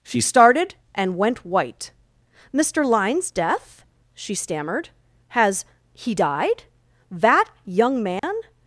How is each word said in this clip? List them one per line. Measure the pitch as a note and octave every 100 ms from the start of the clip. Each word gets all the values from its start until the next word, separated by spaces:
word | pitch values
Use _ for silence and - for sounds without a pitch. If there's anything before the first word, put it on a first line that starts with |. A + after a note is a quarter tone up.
She | - A#3+
started | - B3+ A#3 C4 F#4 - _
and | - F#3+ F3
went | G#3 B3
white. | F3 F#3 C3 - - _ _ _ _ _ -
"Mister | C4+ D#4 D#4+ C#4
Lyne's | A3+ G3 D#4+ -
death?" | - E3 B4 - - _ _ _
she | - -
stammered. | G3 - D#3 D3+ A#3 E4+ _ _ _ _
"Has | B3 G#3+ F#3+ - _ _
he | - B3
died? | G#3 D3+ C#3+ F4 A#4 - _ _ _ _
That | F3 A3 D#4 A4 _ -
young | F3+ A#3+ C4+
man?" | G3+ F#3 D#4 A4 - _